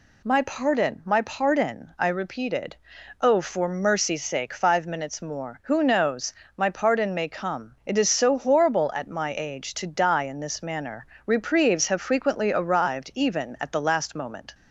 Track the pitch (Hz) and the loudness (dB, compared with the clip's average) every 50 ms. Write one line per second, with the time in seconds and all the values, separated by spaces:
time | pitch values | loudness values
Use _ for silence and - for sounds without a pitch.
0 | _ _ _ _ _ 220 254 277 269 - - - 247 294 302 247 190 - - - | _ _ _ _ _ 2 2 2 2 0 -6 -2 0 2 2 4 2 0 0 -4
1 | 160 185 202 226 220 - - - 262 277 302 294 220 131 117 - - - - - | -2 2 2 2 2 -2 -4 0 2 2 4 4 2 0 -4 -10 -14 -18 -4 -2
2 | 175 175 180 185 196 180 - 247 254 247 175 127 90 - - _ _ - - - | 0 0 0 -2 -6 -6 -6 -6 -4 -2 -4 -4 -4 -8 -14 _ _ -20 -20 -20
3 | - - - _ - 247 226 190 170 - - 185 175 175 180 185 190 208 208 202 | -20 -20 -6 _ 4 4 4 4 2 -2 -2 -2 -2 -2 -2 0 2 2 2 2
4 | - - 165 151 - - 170 135 123 123 - - - 180 170 175 160 170 165 165 | 0 -2 -2 -4 -4 -4 -4 -4 -4 -6 -4 0 4 4 4 4 2 -4 -6 -6
5 | 156 147 - - 170 160 147 139 131 123 120 - _ - 285 320 311 269 233 196 | -6 -8 -8 -10 -10 -8 -6 -6 -8 -8 -10 -14 _ 0 2 2 4 4 4 4
6 | 165 147 131 127 - - - - - - _ - 190 196 180 - 214 220 233 226 | 4 2 0 -4 -8 -10 -12 -14 -20 -20 _ -2 -2 -2 -2 2 2 2 4 4
7 | 214 196 185 170 165 156 - - 196 185 156 123 110 110 - _ _ - 208 214 | 0 -2 -2 -4 -4 -6 -8 -8 -6 -6 -6 -6 -8 -14 -20 _ _ -2 2 2
8 | 214 208 - - 247 247 277 254 - 254 277 311 339 320 233 185 151 143 - - | 2 2 2 2 4 4 2 2 4 4 6 6 6 4 4 2 2 2 -2 -6
9 | 147 - 160 165 156 147 143 - 156 151 139 135 131 - - - - 175 151 - | -8 -6 -4 -4 -4 -2 -4 -4 -6 -6 -8 -10 -12 -10 -8 -8 -8 -6 -2 2
10 | 180 180 170 147 139 135 135 143 151 151 - - - 165 160 156 147 123 107 117 | 2 4 4 2 0 -4 -6 -8 -6 -6 -8 -8 -6 -6 -6 -6 -6 -8 -10 -12
11 | - - - - _ - 226 233 - - 302 330 311 240 180 160 - - 190 185 | -16 -20 -20 -12 _ 0 0 0 0 2 2 4 4 4 4 2 0 -2 -2 -4
12 | - - 254 269 - 277 - - 214 208 165 - 175 170 180 175 170 139 131 135 | 0 -2 -2 0 0 -2 -2 0 -2 0 0 0 0 2 2 2 2 0 -2 -6
13 | 135 - _ - 285 269 175 156 127 117 123 - - 147 - 156 143 156 165 160 | -10 -10 _ -2 -2 0 0 -2 -6 -6 -8 -10 -8 -4 -4 -2 0 0 0 0
14 | 147 - - 156 135 120 113 98 - - - _ _ _ | -2 -6 -8 -10 -10 -8 -10 -12 -14 -16 -20 _ _ _